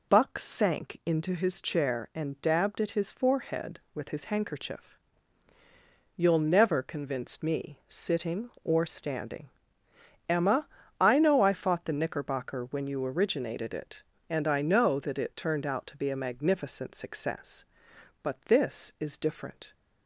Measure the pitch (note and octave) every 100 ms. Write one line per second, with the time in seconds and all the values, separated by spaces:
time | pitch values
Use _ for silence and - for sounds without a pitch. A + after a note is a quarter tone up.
0 | _ G3+ C4+ - - - G3 D#3+ - -
1 | - D#3+ F3 F3 F#3 - - E3+ C#3 A#2+
2 | A2+ D#3+ C#3+ C3+ D#3+ D#3+ G3+ - G#3+ G#3+
3 | G3+ - B3+ C4+ - - - - _ -
4 | C#3+ D3 - G#3 G#3 D3 - - - _
5 | _ _ _ _ _ _ _ _ _ _
6 | _ - E3+ E3 D#3 F3+ A3 D3 - D3+
7 | C#3 C3 A#2+ - D#3 D#3 - C#3+ _ -
8 | - E3+ E3 F3 A#3+ - - D#3+ E3+ -
9 | D3+ B2+ A2 - - _ _ _ _ _
10 | - _ - F3 F3+ C4 - - - _
11 | F#3+ C#4 D#4 C#4+ G3 G3 F#3+ F3 - D3
12 | D#3+ D3 C#3 C3+ - C3 B2 C#3+ C#3 C#3
13 | C3 C#3+ G3+ C#3+ A#2 A#2+ A2+ E2+ - -
14 | _ _ _ D#3+ D3+ C#3+ D3 G3+ A3+ C#3
15 | C#3+ C3+ B2 - E3 D3+ C#3 C3+ - -
16 | C#3 C3+ C3 B2 D3+ F#3 - - B2+ -
17 | - - C3+ - - - - _ _ -
18 | - _ D3 - - B3+ A#3+ - - _
19 | D3+ - D3+ - C3+ - - _ _ _